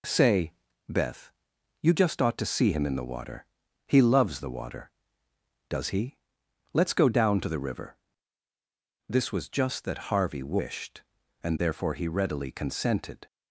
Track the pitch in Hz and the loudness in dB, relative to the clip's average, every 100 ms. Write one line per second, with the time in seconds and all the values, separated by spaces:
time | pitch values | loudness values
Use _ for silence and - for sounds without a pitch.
0 | - - 131 101 80 _ _ _ - 95 | -2 4 4 4 0 _ _ _ -4 -2
1 | 65 - - _ _ _ _ _ 151 170 | -2 -6 -20 _ _ _ _ _ 2 4
2 | 180 - 123 - 110 - 117 76 73 65 | 2 2 -2 0 -6 0 2 2 0 -2
3 | 62 62 60 57 - _ _ _ _ 139 | -4 -8 -10 -14 -16 _ _ _ _ 6
4 | 120 131 107 71 69 62 58 57 - _ | 6 4 2 -2 -8 -8 -10 -12 -16 _
5 | _ _ _ _ _ _ _ 69 67 95 | _ _ _ _ _ _ _ -4 -2 -2
6 | 120 _ _ _ _ _ _ 143 180 - | -4 _ _ _ _ _ _ 0 2 4
7 | 143 113 110 101 92 78 67 62 50 _ | 4 6 4 2 0 -2 -4 -6 -10 _
8 | _ _ _ _ _ _ _ _ _ _ | _ _ _ _ _ _ _ _ _ _
9 | - 127 - 95 - - 131 - - 82 | -2 -2 0 -4 -4 -2 -2 -2 -6 -8
10 | - 101 90 71 67 95 - - - - | -2 0 0 -4 -4 -4 -4 -10 -14 -18
11 | _ _ _ _ 85 80 85 - 87 71 | _ _ _ _ -4 0 0 0 -4 -2
12 | 85 85 98 73 69 - 71 - 123 107 | -2 -2 -2 -4 -6 -6 -6 -2 -2 -2
13 | - - - _ _ | -4 -14 -20 _ _